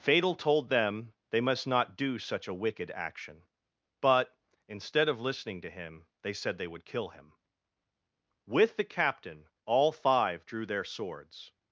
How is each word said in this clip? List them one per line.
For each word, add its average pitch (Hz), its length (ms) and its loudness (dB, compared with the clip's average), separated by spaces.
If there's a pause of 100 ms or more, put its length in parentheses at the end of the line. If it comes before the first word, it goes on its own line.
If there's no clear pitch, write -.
Fatal 175 320 4
told 151 360 2
them 110 440 0 (160)
they 113 120 2
must 127 260 0
not 123 280 2
do 135 220 -4
such 98 300 -6
a 101 80 -6
wicked 95 340 -4
action; 80 540 -10 (580)
but, 127 340 2 (300)
instead 147 440 0
of 117 100 -2
listening 117 400 -6
to 87 100 -12
him, 82 360 -14 (160)
they 104 100 -6
said 98 260 -6
they 90 100 -6
would 82 180 -12
kill 110 260 -6
him 76 240 -20 (1120)
with 190 300 4
the 202 60 -2
Captain, 92 600 -4 (200)
all 135 260 4
five 117 540 2
drew 113 200 -6
their 101 180 -2
swords. 78 680 -10 (200)